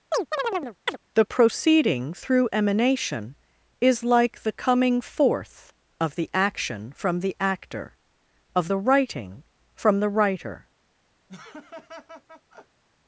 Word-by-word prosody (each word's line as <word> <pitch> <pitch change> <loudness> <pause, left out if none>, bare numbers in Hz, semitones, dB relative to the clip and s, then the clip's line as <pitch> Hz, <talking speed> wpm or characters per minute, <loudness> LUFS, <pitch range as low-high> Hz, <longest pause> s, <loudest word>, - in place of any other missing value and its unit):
The 220 -1 +5
proceeding 230 - +3
through 255 +4 +1
emanation 210 - 0 0.5
is 250 -2 +4
like 240 0 +2
the 220 - -1
coming 250 -1 +2
forth 290 - -2 0.3
of 160 -3 -2
the 165 - -4
action 145 - -2
from 175 +1 -2
the 190 0 -3
actor, 195 -1 -4 0.6
of 180 -1 0
the 195 - 0
writing 195 - 0 0.3
from 205 -2 +2
the 210 - +1
writer. 200 -3 -2
210 Hz, 95 wpm, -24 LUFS, 175-245 Hz, 0.6 s, The